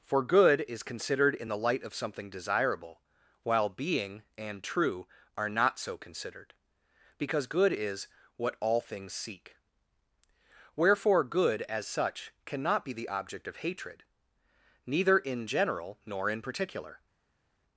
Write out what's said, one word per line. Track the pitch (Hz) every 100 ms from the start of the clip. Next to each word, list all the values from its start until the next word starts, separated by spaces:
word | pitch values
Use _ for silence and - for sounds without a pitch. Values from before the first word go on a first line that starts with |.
For | _ 135
good | 127 180 180 143
is | - 117
considered | - 120 - 139 143
in | - 110
the | 104
light | 117 127
of | 143
something | - 113 104 101
desirable, | 95 95 104 131 90 85 82 _ _ _ _
while | 117 113 104
being | 95 156 147 101 104 _ -
and | 107 101
true | - - 156 92 - - _ -
are | 107
not | 110 123 -
so | - 90
considered: | 87 82 95 95 - - _ _ _ _ _ _
because | 139 156 127
good | 160 196
is | 117 104 98 - _ _ -
"what | 120 -
all | 110 117
things | - 104 95
seek." | - - 92 - _ _ _ _ _ _ _ _ _ _ - - -
Wherefore | 175 202 214 185
good, | 131 170 165 107
as | - 110 -
such, | - 113 - - _
cannot | - 139 147 202
be | 139
the | 113 117
object | 98 92 95 -
of | -
hatred, | 165 185 87 85 _ _ _ _ _ _ _ _
neither | - 151 190 190
in | 135 123 110
general | 139 190 92 87 104
nor | - 98 98
in | 110
particular. | 127 - 190 98 80 - _ _ _ _ _ _ _